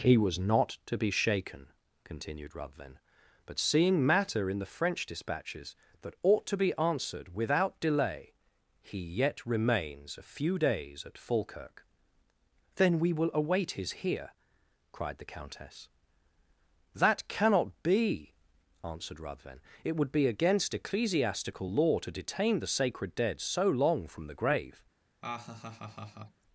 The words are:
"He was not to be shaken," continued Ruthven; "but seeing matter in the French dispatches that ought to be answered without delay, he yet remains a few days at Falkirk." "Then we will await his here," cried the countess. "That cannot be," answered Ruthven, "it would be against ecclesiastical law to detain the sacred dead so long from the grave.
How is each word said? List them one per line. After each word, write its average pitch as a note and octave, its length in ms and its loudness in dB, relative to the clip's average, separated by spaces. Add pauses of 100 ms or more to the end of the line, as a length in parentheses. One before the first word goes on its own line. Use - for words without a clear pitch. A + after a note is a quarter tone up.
"He B2+ 160 10
was F#2 220 4
not A2 480 2
to A#2+ 100 -2
be G#2 140 2
shaken," F#2 560 0 (360)
continued D2+ 520 -10
Ruthven; C#2+ 420 -12 (480)
"but D#2 140 -8
seeing E3+ 440 4
matter G#2 460 2
in G2 80 -2
the G2 140 -6
French F3 340 -2
dispatches - 720 -8 (260)
that - 220 -10
ought G3+ 240 4
to G3+ 100 -2
be F#3 180 2
answered B2+ 600 -2
without C#3 440 0
delay, B2+ 540 0 (480)
he - 160 -10
yet F2+ 480 -2
remains G2 720 0
a - 60 -16
few F3 340 -4
days D#2+ 480 0
at - 140 -16
Falkirk." - 680 -6 (920)
"Then F3+ 200 6
we E3+ 160 4
will D#3+ 180 2
await D#3 460 0
his - 240 -6
here," G#2+ 300 -2 (600)
cried D2 280 -6
the - 120 -12
countess. - 560 -14 (1080)
"That G3+ 320 2
cannot F#3+ 560 2
be," F3+ 500 2 (500)
answered E2 360 -8
Ruthven, C#2 420 -12 (220)
"it D#3+ 120 -2
would D3 160 2
be D3 140 4
against E3+ 480 2
ecclesiastical A#2+ 1000 -2
law B2+ 300 4
to E2+ 140 -6
detain F#3+ 480 -2
the F#2+ 100 -6
sacred B2 460 -2
dead A2 240 0
so G3 280 0
long C3 380 2
from - 200 -12
the D2+ 80 -12
grave. A#2 460 -2 (1700)